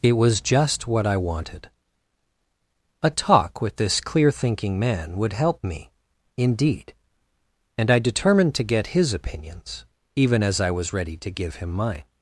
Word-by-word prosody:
It 120 -1 +4
was 115 -3 +4
just 140 0 +2
what 115 -2 0
I 100 -1 +1
wanted. 85 -3 -6 1.3
A - - +4
talk - - +3
with - - -4
this - - +1
clear 150 -2 +3
thinking 105 -7 -3
man 95 -7 -3
would 110 +1 -2
help 155 +8 -1
me, 90 -5 -8 0.5
indeed, 125 +3 0 0.8
and 115 +1 0
I 125 - +7
determined 165 - +3
to 130 - 0
get 115 - -1
his 170 -9 +3
opinions, 80 -8 -11 0.3
even 120 -6 +3
as 100 -1 0
I 90 -2 +1
was 90 -1 -4
ready 90 -5 -5
to 100 +5 -9
give 90 -4 -7
him 85 - -9
mine. 100 -4 -4
110 Hz, 160 wpm, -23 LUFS, 90-125 Hz, 1.3 s, I